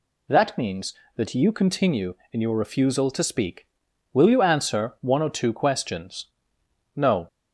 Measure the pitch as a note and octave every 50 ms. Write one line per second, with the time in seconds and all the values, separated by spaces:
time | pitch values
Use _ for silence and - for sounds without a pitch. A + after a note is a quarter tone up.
0 | _ _ _ _ _ - B2+ E3+ G#3+ - - - B2+ G2+ F#2+ F#2+ F#2 - - -
1 | _ _ _ - A2+ - - B2+ C#3 - - - G3 F#3 F#3 - G3 F#3 D#3 G#2+
2 | F#2 F2+ F2+ _ _ _ - A2+ A2 A2+ A2+ A2 G#2+ - - C3+ C3 C3+ B2 C3+
3 | C3+ C3+ B2+ - E3+ - - - G#2 E2+ - - _ _ _ _ _ _ _ _
4 | _ _ _ B2 D#3 G#3+ B3 C4 G3 F3 D#3+ D3 - - - G#2+ G#2+ B2 - _
5 | - B2 C3 D3 D#3 D3+ - - - A#2 A2 - - C#3+ C3+ - - - F#2+ E2+
6 | E2+ G2 - - - _ _ _ _ _ _ _ _ _ _ _ _ _ _ D3
7 | C#3+ C3 G#2+ F2+ E2+ - _ _ _ _